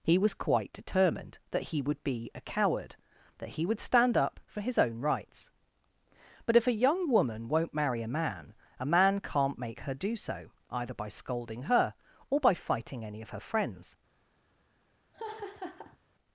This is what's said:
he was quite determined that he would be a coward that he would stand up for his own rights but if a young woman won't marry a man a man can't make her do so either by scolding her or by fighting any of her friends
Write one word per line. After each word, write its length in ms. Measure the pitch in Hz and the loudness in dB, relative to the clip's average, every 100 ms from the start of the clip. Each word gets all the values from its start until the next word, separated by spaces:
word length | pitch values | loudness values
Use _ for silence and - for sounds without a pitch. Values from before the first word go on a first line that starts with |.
he 140 | - 180 | 4 4
was 160 | 208 | 4
quite 400 | - - 120 104 | 2 2 2 0
determined 640 | - - 190 185 104 98 - _ | -10 -2 4 4 2 -8 -18 _
that 120 | 156 | -4
he 180 | - 156 | -2 -2
would 220 | 135 147 | 0 -2
be 280 | - 120 117 | -4 -4 -6
a 80 | 113 | -12
coward 540 | - - 202 113 73 - _ _ _ _ | -8 -2 0 0 -6 -16 _ _ _ _
that 120 | - | -10
he 160 | - | -4
would 140 | 175 208 | -2 0
stand 380 | - 247 247 190 | 4 4 4 2
up 220 | 139 - - | 0 -4 -12
for 140 | - | -8
his 180 | 208 233 | -2 2
own 200 | 123 113 | 2 0
rights 520 | 147 113 - - - _ _ _ _ _ _ _ - - | -2 -2 -4 -2 -2 _ _ _ _ _ _ _ -20 -8
but 100 | - | 4
if 100 | 233 | 4
a 80 | 240 | 4
young 380 | 220 254 359 349 | 2 2 2 4
woman 380 | 226 135 110 117 | 4 4 -2 0
won't 240 | 156 165 | 0 0
marry 280 | 151 143 120 | 0 0 0
a 60 | 113 | -2
man 480 | 143 156 92 73 - _ - | -2 -2 -4 -12 -20 _ -6
a 60 | |
man 340 | 135 170 190 196 | 0 4 4 2
can't 400 | - 147 139 - | -2 0 0 -2
make 220 | 123 - | -8 -6
her 120 | - | -8
do 220 | 131 202 | -4 -4
so 340 | 226 - 90 82 _ _ | -2 -4 -6 -10 _ _
either 220 | 120 120 | -6 -6
by 120 | 104 107 | -8 -2
scolding 560 | - - 123 117 113 | -2 -2 -6 -4 -10
her 300 | 147 240 120 - _ _ _ | 0 2 2 -4 _ _ _
or 80 | 285 | 2
by 140 | 254 | 4
fighting 500 | 175 - 127 - 127 | 2 0 -2 -2 -10
any 160 | 110 104 | -8 -10
of 100 | 110 | -10
her 120 | 104 | -10
friends 560 | - 220 160 90 - - _ _ _ _ _ _ _ _ _ _ _ - 440 - 392 - 339 - - _ _ _ _ | -4 -2 -2 -4 -8 -8 _ _ _ _ _ _ _ _ _ _ _ -10 -8 -6 -10 -8 -12 -12 -20 _ _ _ _